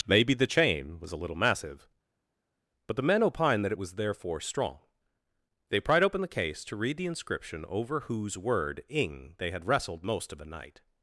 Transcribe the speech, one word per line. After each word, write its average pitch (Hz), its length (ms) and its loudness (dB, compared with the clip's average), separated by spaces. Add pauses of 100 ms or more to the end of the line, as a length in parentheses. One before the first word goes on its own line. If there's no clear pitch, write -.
Maybe 117 260 6
the 127 140 4
chain 82 520 2
was 80 120 -10
a 82 60 -6
little 82 180 -6
massive, 87 520 0 (1000)
but 110 100 -4
the 127 60 0
men 196 200 6
opined 147 420 4
that 98 80 0
it - 60 -2
was 92 180 -8
therefore 95 460 -2
strong. 80 380 -2 (920)
They 101 100 2
pried 160 220 4
open 196 180 2
the 190 80 -4
case 80 360 -4
to - 120 -8
read 123 200 -2
the 180 100 -6
inscription - 640 -6
over 117 320 -2
whose 107 400 -4
word 90 500 -2
ing 76 500 -4
they 87 120 -2
had 87 160 -6
wrestled 98 360 -2
most 95 300 -4
of 78 60 -12
the 80 60 -14
night. 78 360 -14 (220)